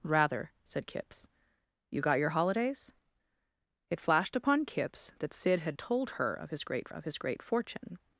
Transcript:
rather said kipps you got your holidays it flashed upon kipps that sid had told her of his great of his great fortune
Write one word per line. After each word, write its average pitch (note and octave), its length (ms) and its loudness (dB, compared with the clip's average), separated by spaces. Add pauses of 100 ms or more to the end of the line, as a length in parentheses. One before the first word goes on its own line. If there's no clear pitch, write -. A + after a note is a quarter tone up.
rather D3+ 480 4 (120)
said - 240 -6
kipps - 400 -10 (600)
you - 120 -2
got C#3+ 180 4
your D3 100 2
holidays G3 640 0 (960)
it E3 100 -2
flashed E3 360 4
upon C#4+ 300 4
kipps - 540 -4
that - 140 -4
sid F#3 260 2
had D#3 180 -4
told B3 340 -2
her A#2 220 -2
of - 160 -8
his D3 140 -6
great - 260 -4
of D#3+ 160 -10
his D3+ 140 -6
great - 260 -4
fortune - 560 -4 (220)